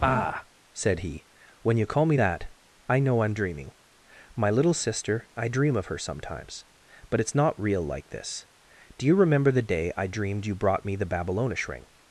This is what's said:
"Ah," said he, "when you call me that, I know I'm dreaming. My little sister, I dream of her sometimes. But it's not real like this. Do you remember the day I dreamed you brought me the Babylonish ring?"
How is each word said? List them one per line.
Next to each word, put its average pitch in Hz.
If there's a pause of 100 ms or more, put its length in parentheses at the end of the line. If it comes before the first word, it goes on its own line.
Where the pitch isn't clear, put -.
"Ah," 123 (240)
said 92
he, 78 (360)
"when 117
you 107
call 151
me 156
that, 98 (360)
I 127
know 127
I'm 107
dreaming. 90 (640)
My 107
little 151
sister, -
I 117
dream 131
of 98
her 78
sometimes. - (440)
But 113
it's 113
not 147
real 98
like 71
this. - (540)
Do 127
you 165
remember 151
the 127
day 87
I 95
dreamed 98
you 104
brought 95
me 98
the 95
Babylonish 92
ring?" 60 (240)